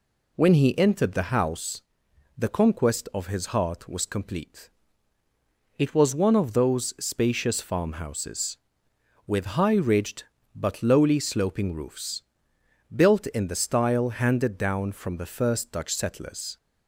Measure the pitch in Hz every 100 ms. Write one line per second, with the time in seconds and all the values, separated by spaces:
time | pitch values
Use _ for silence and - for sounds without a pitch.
0 | _ _ _ - 170 160 135 - 196 190
1 | 117 92 92 123 82 82 - - _ _
2 | _ _ _ - - - 220 202 120 -
3 | - 101 92 101 92 113 85 87 - 90
4 | - 107 - 90 76 - - _ _ _
5 | _ _ _ _ _ _ _ - 143 156
6 | 147 139 202 214 139 117 127 127 - -
7 | - - 120 120 120 110 - 92 82 80
8 | 78 69 - 57 - - _ _ _ _
9 | _ _ - 101 98 113 202 214 131 107
10 | 104 - - _ _ - 101 - 113 135
11 | 151 147 - 107 95 - 98 80 67 -
12 | - - _ _ _ _ _ _ _ 113
13 | 180 208 - 113 92 98 - 123 120 120
14 | 123 113 123 127 123 95 98 98 101 101
15 | - 87 87 - 120 117 - 85 78 -
16 | 90 - - - - - _ _